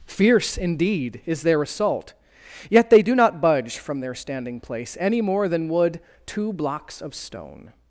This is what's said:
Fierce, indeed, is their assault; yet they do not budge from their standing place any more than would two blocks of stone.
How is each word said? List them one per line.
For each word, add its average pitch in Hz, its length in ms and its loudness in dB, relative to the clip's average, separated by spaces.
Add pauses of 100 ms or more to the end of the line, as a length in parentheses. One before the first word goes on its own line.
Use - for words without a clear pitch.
Fierce, - 520 2
indeed, 165 680 -2
is 160 160 -4
their 156 200 2
assault; 147 520 -4 (560)
yet 233 200 6
they 220 120 10
do 214 140 0
not 214 260 2
budge 139 360 2
from 143 220 -8
their 127 160 -8
standing 123 440 -8
place 117 400 -10
any 214 220 0
more 202 260 0
than 165 220 -2
would 170 300 0 (260)
two 214 280 -6
blocks 151 480 -6
of 143 140 -12
stone. 78 580 -16 (160)